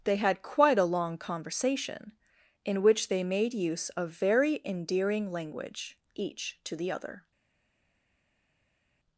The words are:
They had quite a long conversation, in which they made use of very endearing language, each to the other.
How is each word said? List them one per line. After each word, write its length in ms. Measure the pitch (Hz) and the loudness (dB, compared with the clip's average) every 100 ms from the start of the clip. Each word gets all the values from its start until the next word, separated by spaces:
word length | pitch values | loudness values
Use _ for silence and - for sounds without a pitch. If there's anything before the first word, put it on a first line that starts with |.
They 120 | - | 0
had 260 | 202 208 185 | 2 2 0
quite 380 | - - 294 220 | -2 6 6 8
a 100 | 180 | 4
long 280 | 175 170 165 | 2 -2 -6
conversation, 960 | - 170 156 - 254 277 - - - _ _ _ _ _ | -6 -6 -6 -2 0 0 -4 -10 -14 _ _ _ _ _
in 160 | - 196 | -4 4
which 260 | 208 226 - | 6 6 2
they 160 | 190 | -2
made 300 | 180 196 233 | 0 0 0
use 360 | 240 170 170 - | 0 -2 -2 -6
of 200 | - 170 | -6 -6
very 500 | 165 190 233 294 302 | -2 2 4 2 0
endearing 640 | - 180 165 185 196 214 202 | -4 -6 -2 0 0 -2 -4
language, 680 | 175 156 - - - - - _ | -6 -8 -10 -10 -10 -14 -16 _
each 440 | - 196 - - - | -8 -8 -6 -12 -12
to 120 | - | -10
the 160 | 156 180 | -6 -4
other. 340 | 160 - 190 _ _ _ _ _ _ _ _ _ _ _ _ _ _ _ _ _ _ _ | -6 -8 -14 _ _ _ _ _ _ _ _ _ _ _ _ _ _ _ _ _ _ _